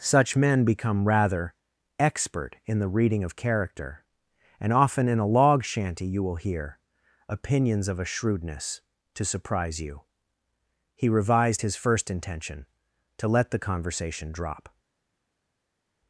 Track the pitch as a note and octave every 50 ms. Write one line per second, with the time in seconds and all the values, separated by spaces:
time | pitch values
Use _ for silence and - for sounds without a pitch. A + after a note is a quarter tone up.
0 | - - - C#3 B2+ - - C3+ C#3+ C#3+ C#3 C3 A#2+ A2 G#2+ - - A#2 G#2 G2+
1 | G2+ G#2+ G#2+ G#2+ G#2 G2 F#2+ F2 E2+ E2+ _ _ _ _ _ _ _ _ _ -
2 | C#3+ D3+ - - - - - E2+ C#2 B1 - _ _ - A2 G#2 G2+ F#2+ F#2 A2
3 | A#2 A2+ A2 G#2 F#2+ E2+ - - - A#2+ A2+ G#2+ F#2+ E2+ _ - D2+ C2+ D2 -
4 | _ _ _ _ _ _ _ _ _ _ _ _ G2+ A2 A#2 B2+ C#3+ C3+ - -
5 | B2+ B2 A#2+ A2+ G#2 G2+ A2+ B2 C#3 D3 D3 C3+ A#2 - - A#2 G2+ F#2 E2+ -
6 | F#2 F#2 F#2+ G2+ F#2+ F#2 F2 E2 - G2+ F2+ D#2+ D2 C#2+ - _ _ _ _ _
7 | _ _ _ _ _ - G#2+ - - - C#3+ C#3 C3+ A#2+ G#2+ G2+ F#2+ G2+ F#2 F2
8 | F2+ - - - - A2+ G#2 F2 E2 E2 D2+ C#2 - - - - _ _ _ _
9 | _ _ _ - G#2+ - - F#2+ _ - A2 F#2 F2 E2 D#2+ D#2+ D#2+ D2 C#2+ D2
10 | _ _ _ _ _ _ _ _ _ _ _ _ _ _ _ _ _ _ _ _
11 | - A#2 A2 A2 G2 G#2 A#2+ A#2 A#2+ A#2+ A2 - - G#2 - - - B2 A#2 G#2
12 | - - F#2+ F2 - F#2+ E2+ D#2 - - D2+ D2 C#2 _ _ _ _ _ _ _
13 | _ _ _ - - G#2+ A2+ A#2+ A#2+ _ - G#2+ - G2+ F#2 F2 E2 F2 - -
14 | E2+ E2 D#2 - D#2 D#2 D#2+ F2 F2 D#2+ D2+ - _ - _ _ _ _ _ _
15 | _ _ _ _ _ _ _ _ _ _ _ _ _ _ _ _ _ _ _ _
16 | _